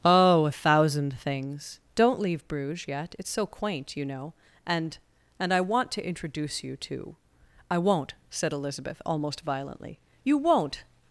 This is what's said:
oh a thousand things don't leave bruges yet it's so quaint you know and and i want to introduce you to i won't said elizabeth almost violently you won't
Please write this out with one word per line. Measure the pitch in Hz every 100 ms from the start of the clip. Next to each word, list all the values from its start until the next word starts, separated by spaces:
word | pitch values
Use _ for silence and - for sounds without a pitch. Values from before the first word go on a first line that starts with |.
oh | 175 185 185 170 151
a |
thousand | - 156 151 156 143 143 131
things | 143 139 135 147 - - _ -
don't | 233 254
leave | 190 165 _
bruges | 147 139 170 -
yet | 139 165 -
it's | 185
so | -
quaint | 196 - 208 156 135 143
you |
know | 139 135 143 - _ _
and | - 170 160 - _ _ _ _
and | 180
i | 185
want | 185 233 254
to | - 185
introduce | 170 160 151 151 -
you | 131 135
to | - 135 - - _ _ _ _ _
i | 175
won't | 180 180 135 - _
said | - 160
elizabeth | 143 139 - - 147
almost | - 156 147 -
violently | - 135 139 - - - _ _
you | 262 294
won't | 320 294 147 - - _ _